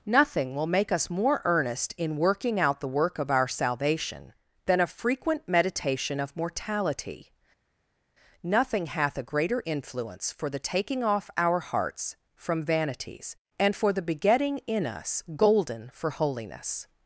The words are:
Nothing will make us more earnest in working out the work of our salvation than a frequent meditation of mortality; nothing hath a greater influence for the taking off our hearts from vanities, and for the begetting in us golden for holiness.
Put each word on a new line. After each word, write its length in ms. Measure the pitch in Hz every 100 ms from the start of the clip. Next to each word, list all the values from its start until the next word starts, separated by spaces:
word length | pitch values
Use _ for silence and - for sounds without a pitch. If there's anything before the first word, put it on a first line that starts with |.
Nothing 500 | - 247 294 170 131
will 120 | 139 160
make 240 | 180 208
us 200 | 170 -
more 300 | 175 240 294
earnest 480 | - 170 127 120 - -
in 200 | 160 151
working 420 | 175 202 247 208
out 200 | 151 139
the 80 | 135
work 320 | 135 175 -
of 100 | 139
our 180 | 135 127
salvation 840 | - 127 123 143 156 - 71 127 - _ _
than 140 | - 180
a 80 | 170
frequent 600 | - 233 262 - 311 -
meditation 720 | 175 180 - 143 135 - 139
of 160 | 139
mortality; 960 | - 170 - - 208 185 139 - - - _ _ _ _ _ _ _ _ _ _ _
nothing 440 | 175 208 262 208 160
hath 320 | 156 143 -
a 120 | 117
greater 320 | 147 170 247
influence 680 | - 151 - 127 113 90 -
for 180 | - 143
the 120 | 139
taking 420 | - 185 202 262
off 280 | 233 202 - -
our 220 | 175 175
hearts 580 | - 113 85 - - - _ _
from 280 | - 165
vanities, 720 | 151 160 156 127 - - - - _ -
and 160 | 202
for 180 | 202 208
the 100 | 190
begetting 560 | 170 151 196 247 285 277 -
in 180 | 220 143
us 380 | 95 - - - 151
golden 540 | 208 214 156 113 117
for 180 | - 156
holiness. 760 | - 151 123 107 64 - - - _